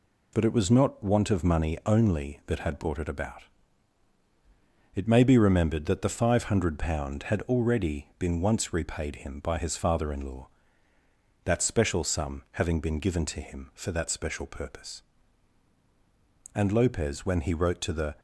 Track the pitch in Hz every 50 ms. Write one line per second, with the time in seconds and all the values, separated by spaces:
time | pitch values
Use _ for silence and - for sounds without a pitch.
0 | _ _ _ _ _ _ _ 113 104 110 113 120 98 85 120 127 143 - - -
1 | - 98 101 107 101 - 110 85 82 87 85 80 80 80 80 - _ 110 107 110
2 | 117 104 85 73 69 71 71 - _ - 85 - - 82 73 - - 82 73 -
3 | 80 - 73 73 71 - - - - _ _ _ _ _ _ _ _ _ _ _
4 | _ _ _ _ _ _ _ _ _ _ _ _ _ _ _ _ _ _ - 101
5 | 92 113 113 120 127 123 131 117 107 98 92 90 82 78 78 78 76 98 95 -
6 | - 98 - - 120 117 120 120 - - 107 98 87 85 76 69 - 87 80 76
7 | 71 67 71 71 - - 107 98 - - 127 123 113 117 120 117 92 80 73 71
8 | - _ _ _ 92 87 85 85 87 104 113 107 - - - 85 78 - - -
9 | 78 73 69 - - 69 67 73 - 85 82 76 85 82 - - - 87 82 78
10 | 78 76 71 69 69 67 65 65 64 - _ _ _ _ _ _ _ _ _ _
11 | _ _ _ _ _ _ _ _ _ 92 85 - - - - 113 110 - - 90
12 | 76 - - - 76 69 69 69 - _ - - 95 85 85 80 76 80 78 76
13 | - 98 85 87 80 - - 87 73 - - 67 65 - _ - - 104 82 82
14 | 80 - - - - 78 - - 80 - - - - - - - - - - -
15 | _ _ _ _ _ _ _ _ _ _ _ _ _ _ _ _ _ _ _ _
16 | _ _ _ _ _ _ _ _ _ - _ 107 104 95 101 117 123 123 120 -
17 | 78 71 69 - - 95 92 87 69 92 85 78 87 87 90 - - - 80 78
18 | 78 73 73 -